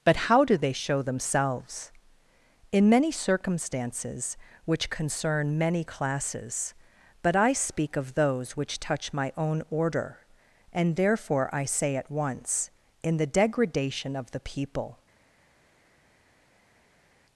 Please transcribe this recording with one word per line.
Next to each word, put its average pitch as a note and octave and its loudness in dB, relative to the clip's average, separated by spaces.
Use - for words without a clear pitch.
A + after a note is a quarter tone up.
"But D#3+ 6
how B3+ 6
do A#3+ 4
they C#3 0
show C#3 -2
themselves?" C3 -2
"In G3+ 8
many C4 6
circumstances, C3+ -4
which - 0
concern D3+ -2
many E3 0
classes; - -6
but E3+ 2
I A3+ 6
speak - -2
of C3 -4
those C3+ 0
which - -6
touch - -4
my C3+ -2
own D#3 0
order; D#3 -2
and F3 2
therefore F#3 0
I C#3+ -2
say C#3 -2
at - -8
once, C#3+ -4
in D#3+ 2
the D#3 2
degradation D#3 0
of C3 -8
the C3+ -8
people." C3 -6